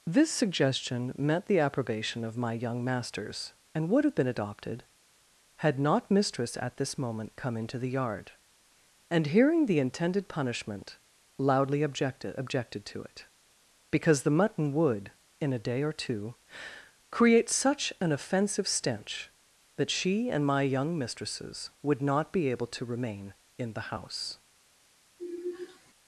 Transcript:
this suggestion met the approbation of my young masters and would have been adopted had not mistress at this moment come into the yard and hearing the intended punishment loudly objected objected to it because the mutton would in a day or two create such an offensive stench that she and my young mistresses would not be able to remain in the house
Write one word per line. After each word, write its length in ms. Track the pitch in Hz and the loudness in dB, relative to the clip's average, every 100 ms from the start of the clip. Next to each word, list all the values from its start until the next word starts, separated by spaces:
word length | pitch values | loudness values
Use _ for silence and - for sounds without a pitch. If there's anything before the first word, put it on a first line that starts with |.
| - | 2
this 240 | 170 320 | 4 4
suggestion 800 | - 214 - 139 127 - 123 123 | 2 0 4 2 2 -4 -4 -4
met 300 | - 143 165 | 0 2 2
the 140 | - 190 | 4 4
approbation 640 | 143 147 123 110 110 117 | 4 0 -2 -2 -4 -4
of 120 | 113 | -4
my 180 | 117 120 | -2 -2
young 300 | 113 120 120 | -2 -2 -2
masters 680 | 123 127 117 - 101 - - _ _ | -2 -2 -4 -8 -8 -10 -12 _ _
and 120 | 160 165 | -4 2
would 120 | 254 | 4
have 120 | 294 | 4
been 100 | 208 | 2
adopted 600 | 127 120 104 104 - 113 - _ _ _ _ _ _ - | 0 0 -4 -6 -10 -10 -12 _ _ _ _ _ _ -2
had 220 | 156 135 | 0 2
not 320 | 147 208 - | 4 2 4
mistress 460 | 196 208 - 120 - | 2 2 -2 -6 -4
at 160 | 123 - | -8 -4
this 200 | 139 - | -6 -4
moment 380 | 127 110 107 - | -4 -4 -8 -6
come 220 | 135 113 | -4 -4
into 200 | 113 123 | -4 -4
the 120 | 127 | -4
yard 420 | 131 127 101 - - _ _ _ _ _ _ _ | -2 -2 -4 -10 -20 _ _ _ _ _ _ _
and 160 | 170 147 | 0 4
hearing 400 | 190 277 339 269 | 6 6 6 4
the 120 | 151 | 4
intended 520 | 127 - 170 190 180 | 2 0 0 0 -2
punishment 680 | - 131 117 - 101 - - _ _ _ - | -4 -2 -4 -6 -10 -10 -20 _ _ _ -2
loudly 440 | 135 135 139 143 | 2 4 2 2
objected 520 | 151 131 143 - 104 - | 0 0 -4 -2 -8 -6
objected 480 | 127 135 117 104 - | -4 -4 -4 -10 -10
to 160 | - | -12
it 240 | - - - _ _ _ _ _ _ | -12 -16 -20 _ _ _ _ _ _
because 320 | 151 170 147 | 2 4 4
the 80 | 156 | 6
mutton 420 | 151 214 - 151 | 4 4 2 0
would 380 | 139 160 107 98 _ _ _ | 2 2 2 -6 _ _ _
in 120 | 147 | -2
a 120 | 127 | -2
day 180 | 117 123 | -2 -2
or 100 | 151 | -2
two 440 | - - 110 104 - _ - - - - _ _ | -4 -4 -4 -6 -12 _ -16 -16 -16 -20 _ _
create 400 | - 233 233 226 | 4 6 6 4
such 420 | - 269 294 - - | 0 0 0 -6 -2
an 120 | 175 | 0
offensive 560 | 143 - 190 202 - 190 | 0 0 0 2 0 -2
stench 640 | - 151 107 - - - _ _ _ _ - | -2 -2 -4 -8 -12 -12 _ _ _ _ -4
that 120 | 139 | -2
she 400 | - 185 202 247 | 0 0 0 0
and 160 | 147 143 | 2 2
my 160 | 139 | 2
young 340 | 139 131 147 170 | 2 2 0 -2
mistresses 760 | 120 - 107 - - - - _ | -4 -6 -8 -8 -10 -12 -14 _
would 180 | 143 139 | 0 2
not 320 | 143 143 156 | 2 0 0
be 160 | 196 139 | 0 0
able 160 | 120 120 | 0 -4
to 180 | - 120 | -6 -6
remain 480 | 120 123 101 98 - _ - | -4 -4 -6 -12 -16 _ -8
in 140 | 120 | -6
the 180 | 107 - | -6 -8
house 480 | 110 - - - - _ _ _ _ _ _ _ _ 349 349 349 359 359 - _ _ | -8 -8 -8 -8 -10 _ _ _ _ _ _ _ _ -10 -8 -8 -8 -14 -16 _ _